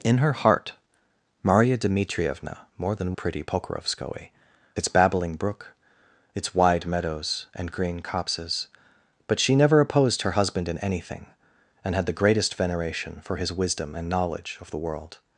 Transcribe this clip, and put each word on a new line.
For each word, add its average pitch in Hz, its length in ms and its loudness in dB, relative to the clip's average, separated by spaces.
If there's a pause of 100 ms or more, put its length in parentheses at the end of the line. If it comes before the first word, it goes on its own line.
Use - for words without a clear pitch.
In 117 140 4
her 143 160 2
heart - 400 4 (680)
Marya 113 340 6
Dmitrievna 98 800 -2 (180)
more 95 200 -4
than 90 180 -4
pretty 78 320 -4
Pokrovskoe, - 880 -6 (480)
its - 120 -4
babbling 92 480 4
brook, - 360 -8 (640)
its - 180 -6
wide 90 320 4
meadows, 85 720 -4
and 90 160 -6
green 87 300 -4
copses; - 680 -6 (640)
but 107 100 2
she - 160 2
never 147 240 6
opposed 139 440 2
her 95 80 0
husband 92 360 0
in 85 120 -4
anything - 480 -4 (580)
and 95 100 -2
had 92 100 0
the 85 140 -4
greatest 104 360 2
veneration 82 680 -4
for 92 140 -4
his 87 160 -4
wisdom 82 420 -4
and 85 140 -6
knowledge 87 500 -2
of - 120 -16
the 80 120 -6
world. 78 360 -8 (180)